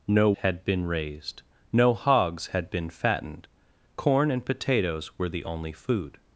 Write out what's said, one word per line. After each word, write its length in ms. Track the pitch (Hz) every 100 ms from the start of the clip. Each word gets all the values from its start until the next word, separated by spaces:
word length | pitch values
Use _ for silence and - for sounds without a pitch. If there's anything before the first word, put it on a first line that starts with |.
| -
No 240 | 104 107 101
had 260 | 98 90
been 220 | - 92 87
raised, 580 | 82 76 76 - - _ _ _
no 240 | 117 123
hogs 540 | 117 - 131 87 85 -
had 200 | 92 87
been 220 | 87 82
fattened; 560 | - 117 104 80 85 - _ _ _ _
corn 380 | - 147 135 151
and 120 | 127
potatoes 720 | - 127 - 123 90 80 - -
were 80 | 90
the 160 | 85
only 260 | - 82 80
food. 480 | 76 - 113 71 - _